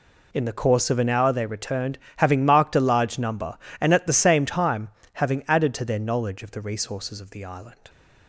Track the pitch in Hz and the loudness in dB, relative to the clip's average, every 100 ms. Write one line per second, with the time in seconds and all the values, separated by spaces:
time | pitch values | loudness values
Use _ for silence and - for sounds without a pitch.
0 | _ _ _ 151 117 - 135 123 - 123 | _ _ _ -4 -4 0 2 4 2 0
1 | 120 123 131 123 110 107 - 131 131 135 | 2 2 2 0 -4 -6 -6 -4 -4 -8
2 | - - 147 139 139 147 147 147 131 120 | -14 0 2 4 6 4 4 2 4 2
3 | 120 - 117 110 82 - - - 151 175 | 0 -2 -4 -4 -8 -10 -18 -4 2 2
4 | - 147 185 156 139 180 170 110 107 _ | 2 2 4 4 2 0 0 -2 -6 _
5 | - - 135 135 - 160 151 - 117 107 | -20 -4 -2 -2 0 2 2 -2 -4 -4
6 | 110 120 107 95 107 107 104 104 - 98 | -2 -2 -4 -8 -12 -10 -8 -6 -6 -8
7 | - 101 98 104 95 92 117 - - _ | -10 -12 -14 -14 -12 -14 -16 -20 -20 _
8 | _ _ | _ _